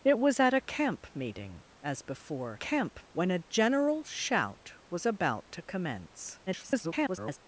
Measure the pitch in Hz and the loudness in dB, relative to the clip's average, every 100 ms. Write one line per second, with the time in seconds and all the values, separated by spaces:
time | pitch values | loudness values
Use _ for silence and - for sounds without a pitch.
0 | 269 269 277 254 262 262 - - 294 143 | 6 6 4 6 4 4 -2 -2 0 -2
1 | - 139 127 104 98 85 - - 143 135 | -8 -6 -6 -6 -10 -14 -18 -10 -6 -6
2 | - 131 - 143 120 104 - 294 196 - | -6 -10 -6 -6 -6 -6 -2 0 0 -4
3 | - 151 185 180 - - 220 277 285 302 | -8 0 2 2 0 2 4 4 2 0
4 | 302 - - 220 104 - - - - 175 | -4 -6 0 2 0 -4 -18 -20 -8 -2
5 | 233 208 156 110 - - - 190 170 104 | -2 0 0 0 -8 -16 -8 -4 -4 -4
6 | 85 - - - 190 - - 254 165 220 | -10 -14 -16 -10 -6 -6 -2 -2 0 -2
7 | 277 185 208 - | -2 -2 -4 -6